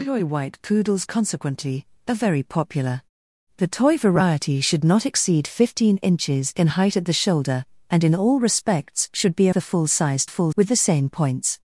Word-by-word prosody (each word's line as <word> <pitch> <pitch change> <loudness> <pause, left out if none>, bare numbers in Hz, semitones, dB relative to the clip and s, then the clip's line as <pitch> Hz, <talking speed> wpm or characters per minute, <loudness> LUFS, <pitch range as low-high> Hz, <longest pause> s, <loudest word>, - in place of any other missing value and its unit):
Toy 260 -9 -2
White 145 -3 -6
Poodles, 210 -3 0
consequently, 145 -10 -4 0.2
are 245 - -1
very 205 - 0
popular. 135 -4 -4 0.5
The 180 - 0
toy 280 - +2
variety 180 - +1
should 150 +4 +1
not 190 +10 +3
exceed 170 - +1
fifteen 230 -3 +2
inches 145 -7 -1
in 175 -3 +3
height 190 +6 +1
at 195 -3 -1
the 170 - -1
shoulder, 140 -7 0 0.3
and 170 -1 +3
in 160 0 +4
all 235 +10 +2
respects 210 - 0
should 200 -7 0
be 190 0 +3
a 185 - +1
the 185 - 0
full 170 -2 -2
sized 140 -4 +1
full, 170 -5 -2
with 205 -3 +2
the 245 - +2
same 145 -10 +2
points. 140 -6 -2
175 Hz, 180 wpm, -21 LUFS, 145-205 Hz, 0.5 s, in